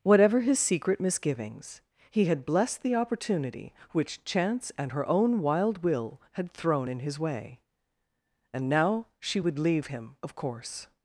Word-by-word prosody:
Whatever 210 +4 +8
his 265 +2 +3
secret 190 - +2
misgivings, 145 - -3 0.3
he 210 -3 +3
had 160 -7 0
blessed 185 +10 +1
the 250 -2 +1
opportunity 210 - -2 0.2
which 155 -3 -2
chance 205 +7 -1
and 140 -2 -4
her 140 0 -2
own 225 +2 +3
wild 180 +6 +1
will 130 -7 -1
had 180 -1 -6
thrown 150 -8 0
in 125 -1 -6
his 145 +1 -5
way. 140 -6 -6 0.9
And 130 0 -3
now 190 +10 +3
she 200 - -1
would 175 -6 -1
leave 155 -3 +1
him, 120 -1 -11
of - - -11
course. 125 -5 -7
165 Hz, 160 wpm, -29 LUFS, 140-205 Hz, 0.9 s, Whatever